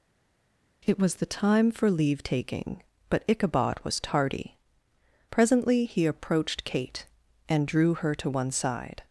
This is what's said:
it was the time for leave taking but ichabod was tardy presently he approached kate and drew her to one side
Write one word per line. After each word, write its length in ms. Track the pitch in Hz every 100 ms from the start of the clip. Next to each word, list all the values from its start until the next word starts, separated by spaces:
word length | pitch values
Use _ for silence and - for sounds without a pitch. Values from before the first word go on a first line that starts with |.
| _ _ _ _ _ _ _ _ -
it 140 | 196
was 160 | 185 -
the 100 | -
time 460 | - 202 214 226
for 180 | - 214
leave 320 | 170 147 143
taking 600 | - 131 123 127 - - _ _ _
but 160 | - -
ichabod 540 | 226 185 139 117 -
was 180 | - -
tardy 560 | - 147 135 - - _ _ _ _ _ _ _ _
presently 560 | - 233 254 240 247 240
he 220 | - 160
approached 560 | 151 - 160 156 -
kate 420 | - 139 127 - - _ _ _ -
and 200 | 156 143
drew 260 | 160 165
her 220 | 165 156 147
to 160 | 151
one 180 | 131 127
side 500 | - 135 120 131 - -